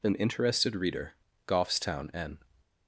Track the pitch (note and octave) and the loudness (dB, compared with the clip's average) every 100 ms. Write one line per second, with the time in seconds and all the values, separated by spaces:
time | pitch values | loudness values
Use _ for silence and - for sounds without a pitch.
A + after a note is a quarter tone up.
0 | G#2+ F#2+ G#2 - A#2+ A#2+ C3 G2+ F2+ - | 2 2 0 2 0 2 0 0 -2 -2
1 | D2 _ _ _ - F#2 F2+ - - D2 | -8 _ _ _ 0 2 2 0 -2 -4
2 | D2+ F2+ D#2 D2+ _ _ _ _ | -4 -6 -8 -10 _ _ _ _